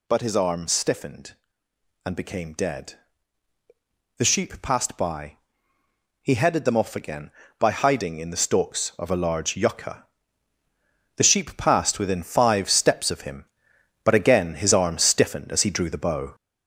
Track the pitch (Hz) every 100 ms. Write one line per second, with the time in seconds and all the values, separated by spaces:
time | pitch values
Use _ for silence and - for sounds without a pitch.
0 | _ 117 120 101 92 85 82 - - 127
1 | 76 71 - _ _ _ _ _ _ _
2 | 95 92 87 92 82 78 92 67 - -
3 | _ _ _ _ _ _ _ _ _ _
4 | _ _ 120 - 180 - - 123 - -
5 | 90 78 76 _ _ _ _ _ _ _
6 | _ _ - 120 165 160 123 117 104 -
7 | - 73 76 - - _ 110 104 139 135
8 | 87 80 85 87 - 104 - - - -
9 | 85 90 85 82 78 - 107 - - -
10 | _ _ _ _ _ _ _ _ _ _
11 | _ - - 208 165 - 160 139 - -
12 | 95 90 85 - 120 101 95 - - -
13 | - 85 - 69 - _ _ _ _ _
14 | - 110 127 120 85 78 101 101 87 82
15 | - - - 73 69 80 104 90 85 78
16 | 85 73 67 - _ _